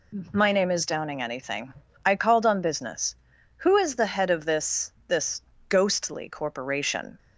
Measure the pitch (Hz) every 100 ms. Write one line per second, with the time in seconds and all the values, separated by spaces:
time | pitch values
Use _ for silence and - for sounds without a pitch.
0 | _ 208 170 202 208 202 180 175 160 156
1 | 151 139 117 123 - 104 131 - _ _
2 | 196 196 220 233 220 196 170 151 123 -
3 | - - _ _ _ _ 349 403 349 254
4 | 208 190 185 170 156 156 - - - _
5 | - 170 - - _ _ - 185 196 -
6 | - 156 - - 151 143 131 139 139 90
7 | 50 - _